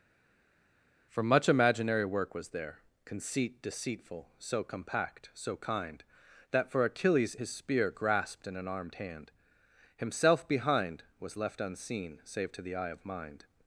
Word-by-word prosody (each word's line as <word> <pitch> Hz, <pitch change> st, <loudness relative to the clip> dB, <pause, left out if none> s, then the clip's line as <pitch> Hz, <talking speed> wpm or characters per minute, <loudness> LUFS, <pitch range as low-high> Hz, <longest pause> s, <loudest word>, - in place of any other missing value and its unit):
"For 115 Hz, -, -1 dB
much 140 Hz, +7 st, +7 dB
imaginary 115 Hz, -5 st, +6 dB
work 95 Hz, -1 st, -2 dB
was -, -, -7 dB
there; -, -, -8 dB, 0.2 s
Conceit 120 Hz, +4 st, -3 dB
deceitful, 105 Hz, -9 st, -6 dB
so -, -, -2 dB
compact, -, -, -5 dB
so -, -, -5 dB
kind, -, -, -5 dB, 0.5 s
That 130 Hz, -1 st, +3 dB
for 125 Hz, -3 st, +4 dB
Achilles' 145 Hz, -, +3 dB
his 120 Hz, -3 st, -6 dB
spear 130 Hz, -4 st, +1 dB
Grasped 105 Hz, -1 st, 0 dB
in 95 Hz, -2 st, -7 dB
an 95 Hz, 0 st, -7 dB
armed 95 Hz, -2 st, -6 dB
hand; 85 Hz, -7 st, -10 dB, 0.7 s
himself 160 Hz, +8 st, +5 dB
behind 125 Hz, -, +2 dB, 0.2 s
Was -, -, -10 dB
left 105 Hz, 0 st, -4 dB
unseen, 95 Hz, -4 st, -6 dB
save -, -, -4 dB
to 100 Hz, -, -10 dB
the 90 Hz, 0 st, -7 dB
eye 90 Hz, -1 st, -3 dB
of 80 Hz, -, -11 dB
mind." 80 Hz, -7 st, -9 dB
110 Hz, 145 wpm, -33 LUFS, 95-125 Hz, 0.7 s, much